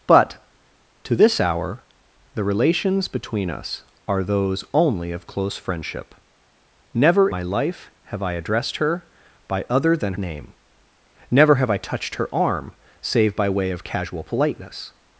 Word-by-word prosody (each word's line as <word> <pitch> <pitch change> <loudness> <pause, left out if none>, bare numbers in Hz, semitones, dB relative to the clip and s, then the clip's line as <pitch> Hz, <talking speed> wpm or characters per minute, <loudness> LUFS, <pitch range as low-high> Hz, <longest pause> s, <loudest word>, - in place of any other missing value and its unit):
But, - - +6 0.6
to - - 0
this - - +6
hour, - - -1 0.5
the 105 - -3
relations 175 - +2
between 105 -7 -4
us 75 - -7 0.2
are 95 -1 0
those 95 -1 -1
only 120 - +2
of 85 0 -9
close 100 0 -4
friendship. 85 -5 -7 0.8
Never 175 +10 +6
my 90 - -4
life 140 - -3
have 105 - -8
I 90 -2 -2
addressed 105 - -2
her 165 +3 -1 0.4
by 95 0 -3
other 150 +7 +3
than 100 -11 -3
name, 85 -7 -7 0.8
never 150 +3 +8
have 130 -3 +1
I 100 - +2
touched - - -5
her - - -4
arm - - -1 0.3
save 110 -4 +2
by 100 -2 +1
way 95 -1 0
of 90 - -7
casual - - -5
politeness. - - -3
100 Hz, 145 wpm, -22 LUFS, 95-145 Hz, 0.8 s, never